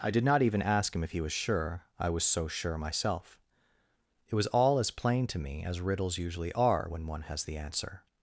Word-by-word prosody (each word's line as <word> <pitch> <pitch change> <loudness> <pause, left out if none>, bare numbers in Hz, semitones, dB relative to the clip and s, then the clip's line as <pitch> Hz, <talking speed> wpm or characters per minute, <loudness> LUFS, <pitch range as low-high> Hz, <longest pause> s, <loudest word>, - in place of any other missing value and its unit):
I 105 - +1
did 115 +3 +3
not 140 +1 +6
even 105 -5 +3
ask 105 0 +2
him 85 - -1
if 80 - -6
he 85 - -3
was 75 -1 -4
sure, 80 +4 -1 0.2
I 85 0 0
was 85 0 0
so 85 0 +3
sure 85 0 -3
myself. 80 +1 -3 0.9
It - - -4
was 105 -1 +2
all 130 +3 +5
as 110 - +2
plain 125 +1 +1
to 90 - -5
me 75 0 -7
as 90 0 -4
riddles 95 -1 -1
usually 85 -1 -5
are 115 -9 +3
when 85 -1 -8
one 80 -1 -7
has 75 -1 -4
the 75 0 -8
answer. 75 -1 -5
85 Hz, 225 wpm, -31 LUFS, 80-105 Hz, 0.9 s, not